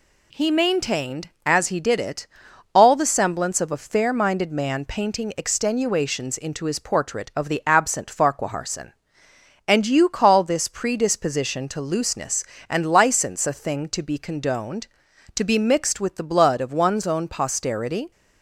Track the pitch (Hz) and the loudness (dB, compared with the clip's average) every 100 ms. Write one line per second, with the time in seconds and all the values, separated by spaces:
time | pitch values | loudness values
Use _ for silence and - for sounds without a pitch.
0 | _ _ _ - 311 311 349 370 - 175 | _ _ _ -2 0 2 2 0 0 -2
1 | 127 139 - _ 147 175 180 180 175 233 | -4 -8 -12 _ 2 2 2 -2 0 -2
2 | 104 - - - - - _ 190 233 269 | -2 -10 -14 -20 -20 -20 _ 8 8 6
3 | 302 - 185 170 180 185 160 147 - 214 | 0 2 0 0 -2 -2 -4 -4 -2 0
4 | 226 254 196 185 175 151 139 135 143 - | 0 0 0 0 -2 -2 -2 -4 -6 -6
5 | 208 214 220 - - - 214 240 262 180 | -6 -6 -8 -6 -4 -2 0 0 0 0
6 | 139 - 127 - 160 151 160 147 - 175 | 0 -4 -6 -6 -8 -4 -4 -6 0 0
7 | - 110 - - 147 147 - 156 156 - | 0 -8 -6 -6 -4 -2 4 4 2 -8
8 | - - 147 135 92 80 - - 64 _ | -8 2 2 2 -6 -6 -8 -12 -12 _
9 | _ _ _ _ _ _ - 214 220 277 | _ _ _ _ _ _ 0 2 4 4
10 | 359 - 214 190 175 165 - - 233 240 | 4 6 6 6 4 -2 -4 -4 -4 0
11 | 220 - 165 147 131 135 139 156 139 196 | 0 0 -2 -2 -4 -6 -8 -8 -4 -2
12 | 240 - 73 - - - - 165 160 175 | -2 -6 -6 -8 -8 -20 -6 -4 4 4
13 | 240 240 127 90 151 135 165 143 156 - | 6 2 -4 -4 -4 -4 -6 -6 -6 -8
14 | 151 147 - 156 139 123 110 190 - _ | -6 -8 -6 -4 -2 -4 -6 -10 -12 _
15 | _ _ - - 202 220 220 294 - - | _ _ -12 -4 0 2 2 0 0 -4
16 | 196 - 156 170 156 123 127 147 175 214 | -4 -6 -2 4 4 4 -4 0 2 0
17 | 190 160 170 - 135 - 135 110 120 180 | -2 -4 -4 -4 -4 -2 -4 -4 -4 -6
18 | 320 _ _ _ | -8 _ _ _